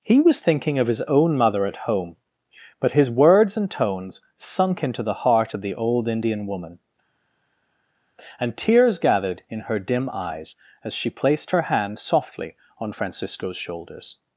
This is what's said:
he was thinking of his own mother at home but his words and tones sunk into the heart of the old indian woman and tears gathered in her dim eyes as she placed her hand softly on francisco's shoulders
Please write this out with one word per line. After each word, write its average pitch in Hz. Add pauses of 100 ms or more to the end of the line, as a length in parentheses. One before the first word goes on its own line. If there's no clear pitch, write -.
he 247
was 320
thinking 147
of 120
his 113
own 151
mother 101
at 98
home 90 (640)
but 131
his 135
words 180
and 202
tones 95 (140)
sunk -
into 123
the 107
heart 113
of 101
the 98
old 117
indian 110
woman 90 (1600)
and 120
tears 233
gathered 98
in 110
her 107
dim 123
eyes 85 (280)
as 113
she -
placed -
her 170
hand 107
softly - (240)
on 107
francisco's 95
shoulders 82 (200)